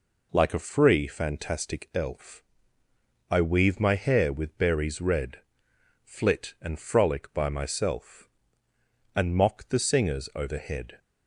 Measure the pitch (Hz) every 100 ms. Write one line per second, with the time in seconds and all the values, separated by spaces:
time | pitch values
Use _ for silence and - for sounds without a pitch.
0 | _ _ _ 87 80 - - - 143 82
1 | 71 - 80 76 - 80 - 78 - 92
2 | 69 60 - - _ _ _ _ _ _
3 | _ _ _ 92 82 90 95 90 104 98
4 | - 127 76 71 78 _ 87 78 78 73
5 | 87 80 64 - _ _ _ _ _ _
6 | _ - 110 - - _ 85 78 - 117
7 | 92 71 - - 73 71 69 - 98 62
8 | - - _ _ _ _ _ _ _ _
9 | _ - 90 87 101 - - 127 - 139
10 | 92 67 65 - 71 73 - 69 62 -
11 | _ _